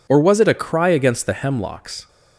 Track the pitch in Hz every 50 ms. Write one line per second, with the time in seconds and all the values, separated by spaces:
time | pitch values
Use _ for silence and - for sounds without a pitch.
0 | _ _ 135 147 151 190 208 214 220 180 131 - - - - 160 170 185 175 143
1 | 127 131 120 - - - 95 - - 139 139 120 92 76 82 - _ - - -
2 | - _ _ _ _ _ _